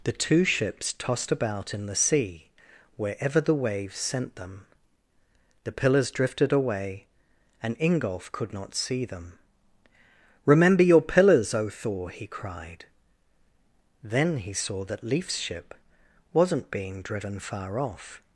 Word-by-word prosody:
The - - -1
two 160 +3 +3
ships 110 - 0
tossed 120 +1 -4
about 110 -9 -3
in 105 -1 -7
the 100 -1 -9
sea 95 - +2 0.5
wherever 135 +9 -1
the 160 0 +2
waves 100 -8 -4
sent 130 -1 -4
them. 95 +2 -15 1.0
The - - -7
pillars 135 -1 +2
drifted 135 +2 0
away, 100 -8 -1 0.5
and 115 +1 -5
Ingolf 155 - -1
could 115 -3 -7
not 100 -2 -12
see 130 -1 -2
them. 90 -4 -15 1.1
"Remember 175 +6 +8
your 175 -3 +9
pillars, 180 -1 +6
O 110 -2 -1
Thor!" 95 -3 -7
he - - -12
cried. 85 +1 -13 1.2
Then 145 +9 0
he 100 -4 -9
saw 95 0 -3
that - - -9
Leif's 140 +11 -2
ship - - -7 0.6
wasn't 165 -5 +2
being 95 -1 -7
driven 100 0 -8
far 95 +2 -8
off. 140 -4 -7
115 Hz, 135 wpm, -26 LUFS, 100-145 Hz, 1.2 s, your